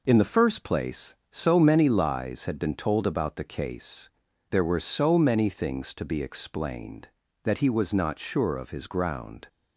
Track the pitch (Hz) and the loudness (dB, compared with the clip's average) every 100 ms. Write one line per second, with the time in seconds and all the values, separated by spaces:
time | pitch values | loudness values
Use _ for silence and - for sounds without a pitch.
0 | - 120 104 226 233 - - 78 64 - | 6 6 6 4 2 2 -2 -2 -2 -8
1 | - - _ - 170 175 151 156 151 104 | -16 -18 _ -2 2 6 6 6 4 4
2 | 78 65 64 64 - 73 80 73 107 107 | 2 -2 -6 -8 -8 -4 -4 -2 0 0
3 | 98 82 76 - 76 - 69 60 - - | 0 -2 -4 -6 -10 -6 -6 -8 -14 -16
4 | - _ _ _ _ 98 82 85 - - | -18 _ _ _ _ 0 2 0 -2 0
5 | 151 170 143 113 107 - 80 65 65 - | 2 4 4 4 0 -2 -6 -6 -10 -10
6 | 76 78 67 - - - 76 60 55 55 | -6 -4 -6 -10 -10 -6 -6 -6 -12 -16
7 | - _ _ _ - 104 139 110 98 98 | -20 _ _ _ -4 0 0 0 0 0
8 | 80 - - 147 104 65 64 71 67 90 | 0 -4 -6 -2 -2 -2 -8 -10 -6 -2
9 | 87 67 55 57 - _ _ | -2 -4 -10 -16 -20 _ _